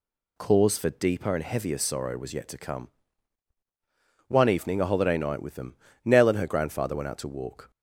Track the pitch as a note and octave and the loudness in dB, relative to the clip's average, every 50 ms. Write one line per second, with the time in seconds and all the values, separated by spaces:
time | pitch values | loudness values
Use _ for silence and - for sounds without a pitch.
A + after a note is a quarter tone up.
0 | _ _ _ _ _ _ _ _ - - G#2+ G2 G#2 G#2 - - - D#2+ C#2+ _ | _ _ _ _ _ _ _ _ 2 4 6 6 6 4 2 0 -4 -6 -4 _
1 | - F#2 F2+ F2+ - G#2+ F#2 E2 D#2 - B2 A#2+ G#2+ F2 C#2+ C2 - - D2+ C2 | -2 -2 -2 -2 -4 -4 -4 -4 -6 -6 -6 -6 -4 -4 -4 -4 -4 -4 -4 -4
2 | B1+ B1+ B1 B1 C2+ C2 C2+ C#2 - - - - - - C#2 B1+ B1 - _ _ | -6 -6 -6 -8 -10 -8 -10 -10 -10 -10 -16 -14 -10 -10 -10 -10 -10 -16 _ _
3 | _ _ _ _ _ _ _ _ _ _ _ _ _ _ _ _ _ _ _ _ | _ _ _ _ _ _ _ _ _ _ _ _ _ _ _ _ _ _ _ _
4 | _ _ _ _ _ _ B2+ C3 B2+ A#2+ F#2+ E2 - - F#2 G2+ F#2 F2+ G2+ F#2 | _ _ _ _ _ _ 4 4 6 6 4 2 0 -4 -2 -2 0 0 0 0
5 | F#2+ F2+ E2+ D#2+ D2+ D2 C#2+ - - D2 - - B1+ B1+ - _ _ _ _ _ | 2 2 2 0 0 -4 -4 -6 -8 -10 -10 -10 -12 -12 -14 _ _ _ _ _
6 | _ A2+ B2 B2 A#2+ A2+ G#2+ G#2 F#2+ D#2 - D#2 D#2 D2 - D2+ C2+ C2+ C#2+ C#2+ | _ 6 6 8 8 6 4 2 -2 -2 -2 -2 -2 -2 -2 -4 -4 -4 -4 -6
7 | C#2+ C#2 - - - D2 C#2 C#2 B1+ A#1+ - - - _ _ _ | -6 -8 -8 -10 -12 -10 -8 -8 -10 -10 -12 -16 -20 _ _ _